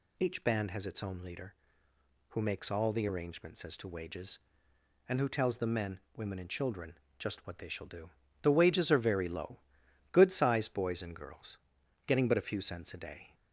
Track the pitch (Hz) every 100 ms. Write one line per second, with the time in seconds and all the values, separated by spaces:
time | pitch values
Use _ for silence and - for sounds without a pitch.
0 | _ _ 185 - - 110 104 101 95 -
1 | 101 92 90 87 95 _ _ _ _ _
2 | _ _ _ 117 107 98 - 104 110 110
3 | 104 92 87 - 85 80 85 - 92 85
4 | 82 90 92 - _ _ _ _ _ _
5 | - 127 139 - 127 110 113 113 101 92
6 | _ - 107 92 90 - 135 95 82 -
7 | _ _ 107 - - 90 85 - 80 85
8 | 80 _ _ _ 147 147 175 185 156 143
9 | 113 98 90 87 - 127 _ _ _ _
10 | _ 175 190 - 135 113 107 - 92 90
11 | 87 82 69 76 - - _ _ _ _
12 | - 131 123 107 - 101 - 87 85 85
13 | 80 73 - _ _